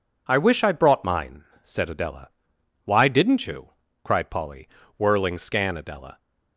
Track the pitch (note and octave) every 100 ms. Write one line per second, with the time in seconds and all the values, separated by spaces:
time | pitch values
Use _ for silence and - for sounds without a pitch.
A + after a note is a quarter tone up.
0 | _ _ - C3 G3 B3 G#3+ E3 D#3 C3+
1 | F#2 F2 C2+ C#2+ _ _ - - E2 D#2+
2 | E2 C#2 C#2 _ _ _ _ _ - G#2
3 | C3+ B2+ G3+ C4+ - E2+ - _ _ _
4 | - G2 E2 F#2 D2+ C#2 D2+ _ _ _
5 | G#2 G#2 F#2 F2 - G#2+ G2 E2 D2 D2
6 | C2+ - _ _ _